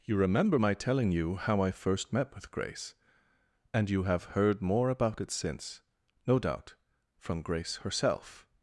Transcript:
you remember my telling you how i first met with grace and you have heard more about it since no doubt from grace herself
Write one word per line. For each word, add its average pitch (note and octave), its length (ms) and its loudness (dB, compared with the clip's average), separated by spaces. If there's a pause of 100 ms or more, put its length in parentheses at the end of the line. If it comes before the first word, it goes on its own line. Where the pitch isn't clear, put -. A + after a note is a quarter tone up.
you A2+ 140 0
remember B2 420 4
my G#2+ 180 4
telling B2 380 0
you E2 240 0
how G#2 240 0
i F#2+ 100 2
first - 420 -4
met C3+ 220 -2
with - 160 -16
grace - 440 -8 (760)
and G#2 180 2
you F#2+ 140 2
have F2+ 300 0
heard G2+ 260 4
more A2 280 2
about A#2 320 0
it - 100 -6
since - 520 -8 (440)
no B2+ 120 4
doubt - 360 -4 (440)
from E2 240 -6
grace E2+ 340 -4
herself - 720 -4 (140)